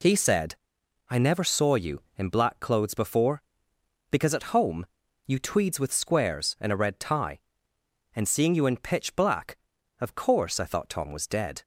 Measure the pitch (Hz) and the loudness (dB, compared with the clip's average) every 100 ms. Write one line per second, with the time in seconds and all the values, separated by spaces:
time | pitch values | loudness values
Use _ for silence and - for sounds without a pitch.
0 | 175 202 - 92 80 - _ _ _ _ | 4 4 4 2 0 -10 _ _ _ _
1 | _ 123 131 175 175 - 147 131 85 71 | _ 2 2 2 0 2 2 2 0 -8
2 | _ - 95 107 117 - - 113 107 - | _ -6 -2 2 0 0 0 0 0 -2
3 | 110 117 120 147 _ _ _ _ _ _ | 0 2 2 0 _ _ _ _ _ _
4 | _ 143 156 151 - 233 151 82 90 _ | _ 0 2 0 2 2 2 -2 -8 _
5 | _ _ - 131 - 208 196 151 135 - | _ _ -4 -4 0 0 0 -2 -2 -2
6 | - 165 104 73 - - 107 101 104 98 | 0 2 2 -2 -6 -4 -2 0 0 -2
7 | - 151 87 73 _ _ _ _ _ _ | -2 -2 -2 -8 _ _ _ _ _ _
8 | _ 113 104 - 160 175 135 123 - 180 | _ -4 -2 2 2 2 2 0 -2 -4
9 | - - 196 92 - - _ _ _ _ | -2 -2 0 -2 -8 -20 _ _ _ _
10 | 123 - - 233 85 - 90 87 - 90 | -8 -2 0 2 0 -4 -4 -4 -4 -8
11 | 73 76 - 104 95 67 | -6 -8 -4 -4 -4 -8